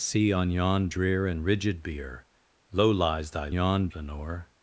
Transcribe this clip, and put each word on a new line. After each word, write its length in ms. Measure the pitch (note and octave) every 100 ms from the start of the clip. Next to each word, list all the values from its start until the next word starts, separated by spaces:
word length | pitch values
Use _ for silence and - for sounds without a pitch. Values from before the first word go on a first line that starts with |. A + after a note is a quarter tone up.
See, 320 | - G#2+ G#2
on 160 | F#2 F2+
yon 400 | F2 F#2 G2 F#2
drear 380 | F#2 F#2 F#2+ F#2+
and 180 | E2
rigid 400 | E2 G#2 G2+ E2+
bier 420 | E2 D2 C2+ B1+ _ _ _ _ _
low 180 | F#2+ A2
lies 420 | G2 E2+ D#2+ D#2
thy 180 | D#2+ D2
yon, 400 | F2 F#2 G2 F#2
Lenore! 560 | E2 D2 D2 D#2 F2 F2 _